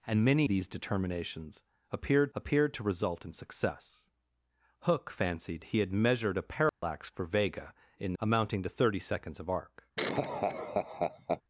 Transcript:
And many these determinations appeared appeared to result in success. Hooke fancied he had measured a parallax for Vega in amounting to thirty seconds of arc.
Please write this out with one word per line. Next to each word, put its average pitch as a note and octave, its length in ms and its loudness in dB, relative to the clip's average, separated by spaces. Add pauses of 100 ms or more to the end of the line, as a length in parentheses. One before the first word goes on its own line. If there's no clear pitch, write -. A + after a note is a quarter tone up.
And A2 200 4
many C#3+ 240 6
these G2 200 2
determinations F2 960 -4 (280)
appeared C#3+ 440 2
appeared C#3+ 400 2
to G#2 100 -8
result F#2 400 0
in F2 80 -10
success. - 800 -6 (720)
Hooke - 280 0
fancied E2+ 560 -4
he - 140 0
had F#2 120 2
measured A2 460 2
a F2+ 40 -2
parallax - 680 -2
for F#2 160 -6
Vega F#2+ 480 0 (240)
in F#2 220 -2
amounting G#2+ 440 0
to F2+ 60 -4
thirty G#2+ 300 2
seconds - 400 -6
of E2+ 100 -6
arc. - 340 -4 (1700)